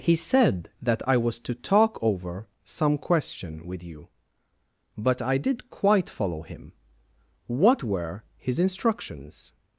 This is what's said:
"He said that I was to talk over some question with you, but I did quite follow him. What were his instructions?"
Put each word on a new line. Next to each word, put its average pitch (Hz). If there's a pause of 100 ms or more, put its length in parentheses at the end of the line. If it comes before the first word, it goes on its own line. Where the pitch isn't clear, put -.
"He 170
said 160 (100)
that 117
I 131
was 117
to -
talk 214
over 92 (160)
some 147
question 92
with 87
you, 80 (880)
but 123
I 127
did 240
quite 196
follow 87
him. 80 (760)
What 156
were 92 (140)
his 127
instructions?" 180 (260)